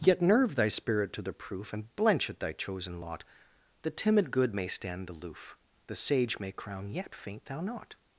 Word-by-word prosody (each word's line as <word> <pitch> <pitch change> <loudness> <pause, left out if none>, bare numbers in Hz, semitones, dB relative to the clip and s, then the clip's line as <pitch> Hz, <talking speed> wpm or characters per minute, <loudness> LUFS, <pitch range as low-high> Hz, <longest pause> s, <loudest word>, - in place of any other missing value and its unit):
Yet 185 -1 +7
nerve 210 - +6
thy 115 -4 +5
spirit 105 -1 +1
to - - -4
the - - -5
proof, 100 +3 -9
And 105 +1 -8
blench 210 - +4
at - - -10
thy - - -3
chosen 90 -2 -6
lot; 85 -1 -9 0.6
The 160 - -1
timid 215 0 +4
good 125 -5 +2
may 95 -2 -2
stand 90 0 -4
aloof, 85 -1 -12 0.3
The - - -7
sage 125 -5 +3
may 95 -1 -5
crown 100 0 -9
yet 185 - -6
faint 100 +1 -11
thou 140 +3 -7
not. 215 +4 -7
105 Hz, 200 wpm, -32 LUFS, -, 0.6 s, Yet